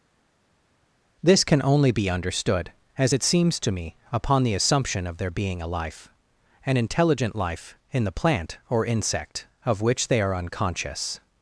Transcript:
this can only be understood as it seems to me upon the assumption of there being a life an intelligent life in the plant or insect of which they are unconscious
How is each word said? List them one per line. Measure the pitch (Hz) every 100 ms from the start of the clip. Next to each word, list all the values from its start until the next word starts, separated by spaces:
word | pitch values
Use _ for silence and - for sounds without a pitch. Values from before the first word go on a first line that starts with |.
| _ _ _ _ _ _ _ _ _ _ _ _
this | 156 190
can | - 147
only | 139 147 139
be | 110 95
understood | 90 90 - - 92 - _ _ -
as | 135
it | 139
seems | - 175 170 -
to | -
me | 92 82 - _
upon | 113 - 135
the | 123
assumption | 95 - 143 127 101 90
of | 85
there | 92
being | 87 98 87
a | 82
life | 87 80 - - _ _ _ _ _
an | - 131
intelligent | 113 - 170 131 117
life | 110 90 82 - - _
in | 135
the | 101
plant | - 170 120 82 - _
or | 117 107
insect | 117 - 85 76 - - _ 127
of | 98
which | 113 127 -
they | 123
are | 98 92
unconscious | 87 - 98 85 69 - - - _ _